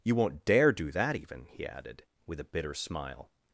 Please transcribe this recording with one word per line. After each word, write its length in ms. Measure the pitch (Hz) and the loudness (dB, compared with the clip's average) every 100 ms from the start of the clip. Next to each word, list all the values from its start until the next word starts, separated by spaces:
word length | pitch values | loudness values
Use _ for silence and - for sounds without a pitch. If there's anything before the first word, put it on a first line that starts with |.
"You 120 | 113 | 2
won't 300 | 117 107 73 | 2 2 0
dare 260 | - 110 147 | 4 6 6
do 200 | 113 76 | 4 -4
that 240 | 78 127 | 0 -2
even!" 320 | 143 - 64 - | -2 -8 -14 -16
he 160 | - - | -12 -12
added, 380 | 67 65 - _ _ - | -10 -16 -18 _ _ -12
with 140 | 78 | -10
a 40 | |
bitter 300 | - 82 76 | -6 -6 -4
smile. 560 | 71 - 80 67 65 - _ _ | -8 -6 -6 -8 -12 -18 _ _